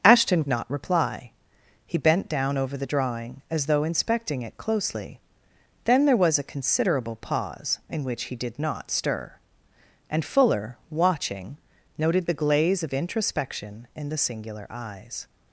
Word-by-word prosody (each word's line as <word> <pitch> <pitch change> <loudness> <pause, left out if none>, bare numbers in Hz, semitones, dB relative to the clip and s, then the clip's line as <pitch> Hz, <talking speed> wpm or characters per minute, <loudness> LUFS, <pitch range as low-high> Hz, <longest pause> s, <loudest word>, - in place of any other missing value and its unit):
Ashton 205 -7 +8
Not 120 -2 -1
reply; 145 -5 -1 0.5
he - - -2
bent 160 +4 +4
down 140 -2 0
over 135 +1 -1
the 135 0 -4
drawing 130 -2 -2
as 155 -4 0
though 150 -1 +3
inspecting 165 - 0
it 115 - -10
closely; 220 -2 -3 0.6
then 260 +4 +5
there 270 -4 +6
was 165 -6 +5
a 140 - -7
considerable 135 - +1
pause - - -2
in 150 -4 -4
which 125 -2 -3
he 125 - -7
did 120 0 -5
not 155 +1 -3
stir - - -1 0.8
and 155 -1 0
Fuller, 125 - +3
watching, 145 - 0 0.4
noted 170 +3 +2
the 170 -3 0
glaze 155 +5 +3
of 150 -4 -5
introspection 135 - -2
in 150 -1 -6
the 155 - -4
singular 110 -5 -2
eyes. 110 -5 -9
145 Hz, 145 wpm, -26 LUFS, 125-170 Hz, 0.8 s, Ashton